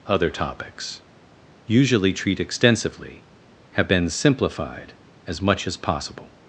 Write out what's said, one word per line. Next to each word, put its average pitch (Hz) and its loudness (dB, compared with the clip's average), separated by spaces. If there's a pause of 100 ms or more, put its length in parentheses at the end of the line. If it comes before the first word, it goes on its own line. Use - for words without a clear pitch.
Other 90 2
topics, - -8 (640)
usually 113 4
treat 95 -2
extensively, - 0 (480)
have 95 0
been 87 2
simplified 85 -2 (340)
as 80 -6
much 95 0
as 90 -6
possible. - -6 (160)